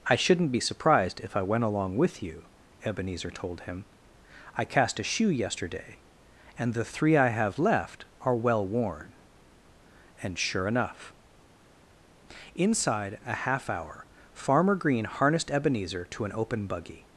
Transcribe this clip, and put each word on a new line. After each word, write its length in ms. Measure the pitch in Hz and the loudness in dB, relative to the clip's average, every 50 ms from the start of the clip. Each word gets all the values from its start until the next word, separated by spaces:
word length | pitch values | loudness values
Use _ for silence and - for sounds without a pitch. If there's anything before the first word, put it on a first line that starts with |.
| - | 4
"I 80 | - 127 | 2 2
shouldn't 360 | - - - 185 170 180 139 | 2 6 4 4 4 4 0
be 80 | 123 110 | 0 0
surprised 600 | - - - - - 156 151 120 95 90 - - | 0 -2 -6 0 4 4 4 6 4 0 -4 -8
if 160 | - 104 - | -12 -4 -4
I 60 | 101 | -2
went 220 | 95 92 107 117 120 | 0 2 2 2 2
along 340 | 107 104 101 98 92 92 | 0 0 0 -2 -2 2
with 260 | 117 170 185 - - 104 | 2 0 0 0 -6 -10
you," 240 | 85 71 76 - - - - - - - - - | -10 -10 -14 -18 -20 -20 -20 -20 -20 -20 -8 -6
Ebenezer 460 | 110 101 98 92 92 92 85 - 87 | -6 -4 -4 -6 -6 -6 -6 -8 -10
told 300 | - - - 90 87 82 | -8 -8 -8 -8 -8 -8
him. 240 | - - 90 92 107 - - - - - - - - - - - - - - | -10 -10 -10 -10 -12 -14 -20 -20 -20 -20 -20 -20 -20 -20 -20 -20 -20 -8 -4
"I 80 | - 117 | -4 -4
cast 340 | - - 143 123 107 - - | 2 4 4 4 4 0 -6
a 40 | 101 | -4
shoe 260 | - - - 226 208 | -4 0 2 2 2
yesterday. 720 | 160 120 104 101 - - 98 85 - - - - - - - - - - - - - - - - - | 2 0 0 -4 -4 -6 -6 -6 -6 -10 -12 -14 -20 -20 -20 -20 -20 -20 -20 -20 -20 -20 -20 -20 -8
And 160 | - 123 120 110 | -4 -2 -2 0
the 120 | 117 110 | -2 -4
three 320 | - - - 156 156 160 | -4 -2 2 4 6 6
I 120 | 147 131 123 | 6 6 4
have 300 | 110 113 110 101 90 - | 4 2 0 0 0 0
left 460 | 160 226 190 107 85 - - - - - - - | 2 2 2 0 -2 -4 -12 -18 -20 -20 -20 -4
are 140 | - 131 123 | 0 0 0
well 320 | 117 113 120 117 107 101 | 2 2 2 2 2 0
worn." 460 | 92 104 123 117 98 78 78 80 - - - - - - - - - - - - - - - - - - - - - - - | 0 0 0 0 -2 -4 -8 -12 -16 -20 -20 -20 -20 -20 -20 -20 -20 -20 -20 -20 -20 -20 -20 -20 -20 -20 -20 -20 -20 -14 -8
And 160 | - 101 87 | -6 -6 -4
sure 300 | - - - - 98 92 | -2 -4 -2 0 0 0
enough! 460 | 104 117 123 113 - - - - - - - _ - - - - - - - - - - - - - - - - - - - - - - - - - - | 2 0 0 0 -2 -6 -14 -18 -20 -20 -20 _ -20 -20 -20 -20 -20 -20 -20 -20 -20 -20 -20 -20 -20 -20 -20 -20 -20 -20 -20 -20 -20 -20 -20 -18 -14 -2
Inside 640 | - 180 214 226 - - 143 113 104 101 98 107 - - | 0 2 2 2 2 0 0 0 0 -2 -6 -8 -10 -6
a 100 | 123 107 | -6 -4
half 340 | - - 131 131 135 - - | -2 0 0 0 0 -2 -4
hour 380 | 107 87 80 76 - - - - - - - - | -4 -4 -6 -8 -12 -16 -18 -20 -20 -20 -20 -20
Farmer 420 | - - - - 135 151 180 196 202 | -18 -6 2 4 4 6 6 4 2
Green 300 | 175 - 151 131 113 107 | 2 2 2 2 2 0
harnessed 460 | 98 - - 135 143 160 165 - - | -4 0 2 4 4 4 2 0 0
Ebenezer 540 | 139 143 147 160 131 107 95 85 95 90 87 | -2 0 2 2 2 2 -2 -4 -6 -6 -8
to 180 | - - - 113 | -8 -6 -4 -4
an 80 | 98 | -4
open 340 | - 113 113 - 120 110 101 | -2 -4 -2 -2 -2 -4 -4
buggy. 400 | 95 95 87 82 - 82 - - - - | -4 -6 -8 -8 -12 -18 -18 -20 -20 -20